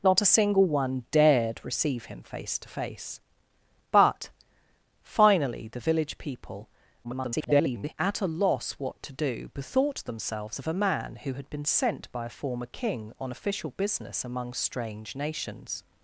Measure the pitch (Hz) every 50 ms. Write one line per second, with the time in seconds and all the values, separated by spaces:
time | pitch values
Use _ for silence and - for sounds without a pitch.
0 | - 190 190 185 208 - - 226 208 208 202 190 190 170 147 143 135 127 131 131
1 | 120 _ - 151 151 156 143 123 113 113 113 - - 117 - - - 151 131 120
2 | - - 107 117 110 - - 110 107 - - - - - - - 127 110 110 -
3 | - - - - _ _ _ _ _ _ _ _ _ _ _ _ _ _ - 208
4 | 190 135 - _ - - _ _ _ _ _ _ _ _ _ _ _ _ _ _
5 | _ - - - 214 214 202 175 143 127 120 120 113 110 - 123 - 160 160 160
6 | 156 143 - _ - 143 127 - - - 104 101 117 _ _ _ _ _ _ _
7 | _ 117 127 131 131 120 117 156 - 135 143 143 165 143 120 101 101 151 - -
8 | 160 196 - - 214 170 160 165 196 185 143 120 - - - - 143 131 - _
9 | - - 135 - 156 139 120 123 120 117 _ 139 139 - - 262 277 294 277 -
10 | - - 113 110 - - 113 107 107 107 - - 127 156 165 185 208 196 160 117
11 | 117 117 113 113 - 143 127 131 135 _ - 147 147 - - - 277 233 151 131
12 | - - - 123 117 117 - - - 135 123 123 123 - - - - 226 156 113
13 | 107 107 - _ 135 127 123 - - 202 202 - - 147 - - 190 202 - -
14 | 113 110 107 - - 123 123 123 123 123 123 - - - - 131 117 113 104 107
15 | 110 - - 135 147 156 156 - - 113 107 107 110 - - - _ _ _ _